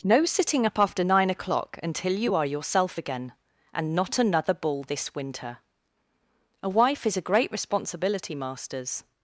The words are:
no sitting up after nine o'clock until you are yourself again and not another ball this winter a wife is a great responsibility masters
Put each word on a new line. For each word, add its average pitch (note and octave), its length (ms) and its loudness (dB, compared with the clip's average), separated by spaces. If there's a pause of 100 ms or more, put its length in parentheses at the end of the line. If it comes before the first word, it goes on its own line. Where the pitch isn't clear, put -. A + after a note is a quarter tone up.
no A#3 220 6
sitting D4 400 0
up A3 160 0
after F#3+ 240 2
nine F#3+ 300 4
o'clock - 520 -4
until E3+ 300 -2
you G#3+ 220 0
are D#3 100 2
yourself D#3 540 0
again B2+ 360 -6 (400)
and D#3+ 220 -2
not F3+ 240 0
another F#3 340 4
ball D3 300 -2
this - 320 -6
winter C3+ 440 -8 (1040)
a G3 40 -2
wife A#3+ 380 2
is F#3+ 100 0
a F#3 40 0
great G#3 320 2
responsibility F#3 840 -4
masters C3 680 -8 (180)